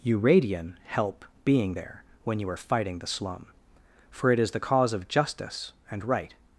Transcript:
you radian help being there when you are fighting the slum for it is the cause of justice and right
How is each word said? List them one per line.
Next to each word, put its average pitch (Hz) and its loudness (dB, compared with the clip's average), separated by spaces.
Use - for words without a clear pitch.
you 113 2
radian 98 4
help - -4
being 117 2
there - -12
when 110 -2
you 101 -4
are 87 -6
fighting 95 -2
the 82 -12
slum - -8
for 127 2
it 117 4
is 110 2
the 113 -6
cause 127 2
of 92 -6
justice - -4
and 101 -8
right 110 -4